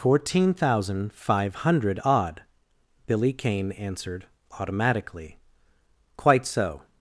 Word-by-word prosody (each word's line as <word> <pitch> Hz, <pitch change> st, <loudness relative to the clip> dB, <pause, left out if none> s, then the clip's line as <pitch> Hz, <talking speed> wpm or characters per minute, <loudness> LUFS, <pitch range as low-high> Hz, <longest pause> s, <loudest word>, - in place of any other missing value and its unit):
"Fourteen 170 Hz, +8 st, +3 dB
thousand 105 Hz, -, -1 dB
five 100 Hz, -2 st, -1 dB
hundred 155 Hz, -, +1 dB
odd," 95 Hz, -, +2 dB, 0.6 s
Billy 115 Hz, +4 st, +1 dB
Kane 105 Hz, -7 st, -3 dB
answered 95 Hz, -2 st, -9 dB, 0.3 s
automatically. 100 Hz, -5 st, -2 dB, 0.8 s
"Quite -, -, +5 dB
so!" -, -, -3 dB
105 Hz, 95 wpm, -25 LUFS, 95-135 Hz, 0.8 s, Quite